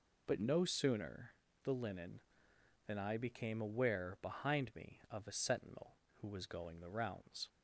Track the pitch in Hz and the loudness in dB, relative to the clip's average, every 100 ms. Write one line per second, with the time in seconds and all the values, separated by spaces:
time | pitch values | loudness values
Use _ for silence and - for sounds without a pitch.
0 | _ _ - 107 113 160 180 - 139 110 | _ _ -2 2 4 4 4 4 4 4
1 | 76 57 117 - _ _ - 127 117 92 | 0 -8 -14 -18 _ _ -2 0 0 -2
2 | 87 110 _ - - - - _ - 104 | -6 -10 _ -20 -20 -20 -20 _ -4 -2
3 | 101 113 120 - 113 110 107 110 127 101 | 0 0 -2 -2 -2 0 0 4 4 4
4 | 90 95 90 - 139 147 123 - - - | -2 -4 -6 -2 2 2 2 -6 -12 -14
5 | - 110 - - - 120 - - - - | -10 -8 -6 -4 2 2 0 -12 -14 -18
6 | _ - 104 98 85 87 85 82 87 107 | _ -10 -6 -6 -4 -6 -6 -8 -6 -2
7 | 110 90 - - - _ | -2 -4 -12 -12 -12 _